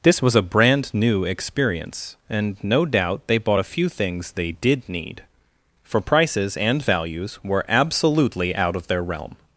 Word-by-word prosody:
This 170 +1 +6
was 125 -2 +2
a 115 - +7
brand 115 +9 +4
new 105 -3 +2
experience 95 0 -4
and 105 -2 -3
no 120 +11 +2
doubt 95 - -1
they 115 - +3
bought 105 -2 +1
a - - 0
few 175 +1 -2
things 90 - -5
they 85 -2 -4
did 125 - 0
need, 85 -3 -9 0.6
for - - -1
prices 150 -11 +1
and 120 +7 +1
values 90 - -3
were 100 0 -1
absolutely 140 - +2
out 90 -2 -1
of 90 -1 -7
their 90 -1 -1
realm. 85 -3 -8
105 Hz, 170 wpm, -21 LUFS, 90-130 Hz, 0.6 s, a